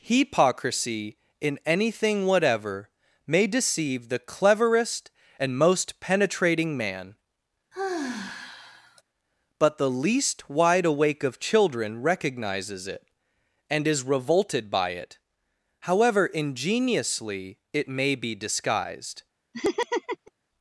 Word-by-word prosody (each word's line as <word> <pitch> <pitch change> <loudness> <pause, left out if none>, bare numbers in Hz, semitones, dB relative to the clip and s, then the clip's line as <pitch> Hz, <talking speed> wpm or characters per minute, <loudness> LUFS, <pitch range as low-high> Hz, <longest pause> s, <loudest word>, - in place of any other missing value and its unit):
Hypocrisy 120 - +1 0.2
in 145 -2 -3
anything 210 +4 +1
whatever 110 - +1 0.4
may 170 +8 +4
deceive 155 - 0
the 125 - -1
cleverest 230 - +2 0.3
and 130 -1 -2
most 175 +3 +3
penetrating 175 -5 +1
man, 95 -3 -6 2.4
but 150 -1 +4
the 140 -3 +1
least 215 - 0
wide 170 +4 +4
awake 150 -2 +2
of 135 -4 -2
children 120 - +1
recognizes 105 - -3
it, - - -10 0.6
and 150 +1 0
is 155 -3 +2
revolted 140 - 0
by 90 - +1
it, 90 0 -11 0.6
however 200 +2 +4
ingeniously 140 - -2
it 145 -2 -2
may 135 +1 0
be 120 -3 -5
disguised. 105 0 -3
150 Hz, 95 wpm, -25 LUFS, 115-190 Hz, 2.4 s, may